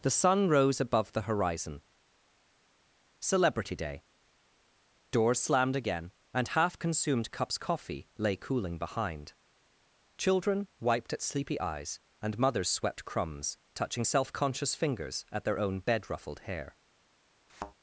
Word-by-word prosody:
The 135 - +2
sun 190 +6 +6
rose 135 -3 +6
above 115 -5 +2
the 110 - -2
horizon. 90 -8 -1 1.4
Celebrity - - +3
day. 70 -1 -6 1.1
Doors 120 +1 +4
slammed 130 +1 +3
again, 90 -10 -2 0.2
and 125 -1 +1
half 170 +2 +2
consumed 150 -8 +1
cups - - -1
coffee - - -4
lay 105 -3 0
cooling 95 -9 -3
behind. 80 -9 -5 0.8
Children 195 +1 +2
wiped 115 0 +1
at - - -4
sleepy 140 -1 -2
eyes 75 -2 -4 0.2
and 105 0 -3
mothers 120 -8 +3
swept - - 0
crumbs, 75 -2 -3 0.2
touching 120 -1 -2
self 135 +2 +2
conscious 140 0 0
fingers 140 -9 -2
at - - -4
their - - 0
own 95 -2 -1
bed 115 +4 0
ruffled - - -8
hair. - - -8
120 Hz, 130 wpm, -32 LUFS, 100-140 Hz, 1.4 s, sun